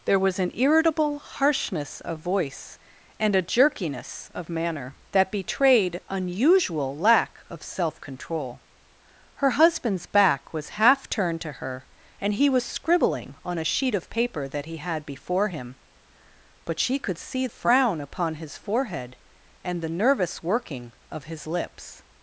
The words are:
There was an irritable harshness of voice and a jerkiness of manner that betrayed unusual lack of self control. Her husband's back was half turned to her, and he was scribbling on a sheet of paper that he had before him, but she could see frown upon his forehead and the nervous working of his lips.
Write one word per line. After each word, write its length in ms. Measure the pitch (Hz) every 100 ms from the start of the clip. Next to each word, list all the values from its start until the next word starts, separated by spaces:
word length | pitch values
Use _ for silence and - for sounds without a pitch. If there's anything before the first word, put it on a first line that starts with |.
There 140 | - 196
was 200 | 190 185
an 120 | 180
irritable 640 | - 262 311 320 320 302 294
harshness 800 | - - 277 277 - 170 143 -
of 180 | - 160
voice 600 | 160 196 139 - - - - - - _
and 160 | 214
a 60 | 196
jerkiness 880 | 175 233 294 - 170 131 - - -
of 160 | 196 170
manner 460 | 165 170 156 131 - -
that 200 | 196 190
betrayed 720 | 208 185 - 269 247 185 180 -
unusual 880 | 190 180 180 277 370 - 160 135 143
lack 460 | 202 214 135 - -
of 100 | 165
self 400 | - - 165 -
control. 600 | - 131 - 165 131 127 _ _ _ _ _ _ _
Her 160 | - 277
husband's 560 | 226 330 - 226 190 -
back 460 | 202 190 139 -
was 240 | 151 - -
half 300 | 220 269 -
turned 320 | - 175 165
to 100 | 160
her, 320 | 131 135 127 - - - -
and 140 | 202
he 160 | 208 285
was 160 | 262
scribbling 680 | - - - 339 226 135 - 139
on 140 | 180 175
a 40 |
sheet 300 | 160 - 262
of 160 | 214 -
paper 380 | 226 240 156 139
that 180 | 147
he 120 | 156 160
had 280 | 165 160
before 440 | 151 135 - 180 208
him, 280 | 170 123 127 _ _ _ _ _ - _ _
but 160 | - 165
she 180 | - 269
could 200 | - 165
see 280 | - 254 254
frown 520 | - 226 254 254 160
upon 360 | 143 - 165
his 220 | 156 151 -
forehead 600 | - 226 240 160 123 - _ _ _ _
and 160 | 180 175
the 80 | 160
nervous 540 | 170 233 262 175 -
working 500 | 170 226 - 127 120 _ _
of 140 | 156
his 220 | 151 160 156
lips. 560 | 170 - - - - _ _